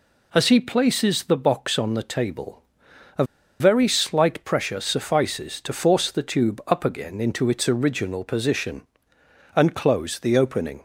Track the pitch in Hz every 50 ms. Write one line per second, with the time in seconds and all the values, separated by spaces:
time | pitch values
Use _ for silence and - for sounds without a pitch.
0 | _ _ _ _ _ _ - 165 - - 247 240 247 - - 240 269 254 - -
1 | 226 208 175 - - - 170 135 131 151 123 - _ - - - 113 107 113 113
2 | 104 - - 135 123 101 78 - 69 - - _ _ _ _ _ _ _ - -
3 | - - _ - 139 - _ _ _ _ _ _ 160 190 208 247 254 208 - -
4 | - - - 151 160 170 - - _ - 175 143 - - 104 95 - - - 135
5 | - - 156 156 135 - - - - - - - _ - - - - 170 185 180
6 | - - - 156 139 - - 143 120 110 104 - - - 175 - - 131 - -
7 | 71 82 92 104 117 117 107 - 135 120 120 - - - 123 117 135 151 127 -
8 | 104 92 92 92 92 - 127 113 117 139 185 - - 95 73 65 - _ _ _
9 | _ _ _ _ _ _ _ _ _ _ _ 160 151 170 - - - 147 120 90
10 | 78 85 - - - 120 117 127 135 127 - 101 85 76 69 69